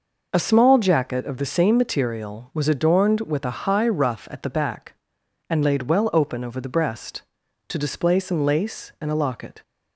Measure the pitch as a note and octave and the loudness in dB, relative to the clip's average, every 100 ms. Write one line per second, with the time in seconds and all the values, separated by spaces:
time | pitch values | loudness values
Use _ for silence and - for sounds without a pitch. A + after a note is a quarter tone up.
0 | _ _ _ F3+ - A3 B3+ C4+ F#3+ C#3+ | _ _ _ -2 2 4 6 6 4 2
1 | B2+ B2+ - B2+ C#3 - F#3 A#3+ A#3+ D3 | 2 -4 -4 -6 -2 2 2 2 2 0
2 | B2 A2+ G#2 G#2+ A#2+ D#3 C#3+ C3+ D#3 F3+ | -2 -4 -8 -10 -8 -2 0 2 2 4
3 | G#3 G#3+ A3 D3+ B2+ - - G3 A#3 F3 | 2 0 -2 -4 -4 -4 -2 0 0 0
4 | C3 A#2 - - C3+ D3+ C#3+ - - _ | 0 -2 -12 -10 -4 -2 -4 -6 -18 _
5 | _ _ _ _ _ D#3 D3 C#3+ B2 F3 | _ _ _ _ _ 0 2 0 0 0
6 | A3 E3 D3 A#2+ B2 B2 B2+ D#3 D3 A#2 | 2 0 0 -4 -6 -6 -4 -2 -2 -4
7 | - - _ _ _ _ _ D3+ C#3+ - | -12 -16 _ _ _ _ _ -4 -4 0
8 | F3 F3+ - E3 C#3+ D3 G#3+ - - _ | 2 2 0 0 2 0 -2 -8 -18 _
9 | D3+ D#3 C#3+ B2 - - _ _ _ | -4 -2 -2 -4 -14 -18 _ _ _